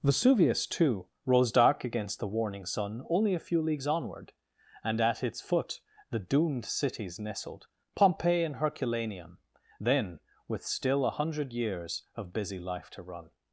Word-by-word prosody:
Vesuvius, 195 - +5
too, 120 - +1 0.2
rose 125 -2 +5
dark 125 +5 +6
against 115 -5 -3
the 105 - -3
warning 100 -2 -3
sun 105 +6 -3
only 190 +3 +3
a 170 - -6
few 170 -1 +1
leagues 155 -3 -1
onward; 155 +3 -3 0.5
and, 110 +1 -1
at 115 0 +2
its - - -3
foot, - - -1 0.3
the - - -2
doomed 135 - +1
cities 110 - -3
nestled, 105 -1 -7 0.3
Pompeii 175 -3 +4
and 155 -4 -3
Herculaneum, 115 - -3 0.4
then 110 - +1 0.3
with - - -5
still 135 +1 +1
a - - +3
hundred 150 -4 -3
years 100 -8 -3
of 90 - -8
busy 100 -3 -4
life 90 0 -7
to - - -12
run. 85 -2 -12
120 Hz, 155 wpm, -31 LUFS, 100-150 Hz, 0.5 s, dark